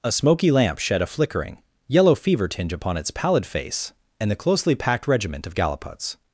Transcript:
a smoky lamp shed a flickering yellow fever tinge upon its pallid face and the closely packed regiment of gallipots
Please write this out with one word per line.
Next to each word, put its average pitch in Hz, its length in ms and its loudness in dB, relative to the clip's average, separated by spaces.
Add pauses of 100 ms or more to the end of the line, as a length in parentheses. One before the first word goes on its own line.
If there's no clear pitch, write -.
a 117 80 -2
smoky 160 380 2
lamp 123 300 2
shed 92 240 0
a - 20 2
flickering - 540 -4 (280)
yellow 170 300 6
fever 107 320 0
tinge 85 240 -4
upon 87 240 -2
its - 140 -4
pallid 165 360 0
face - 460 -6 (260)
and 104 140 -2
the 101 40 0
closely 175 380 2
packed 120 340 0
regiment 101 380 -2
of 87 80 -10
gallipots - 640 -4 (180)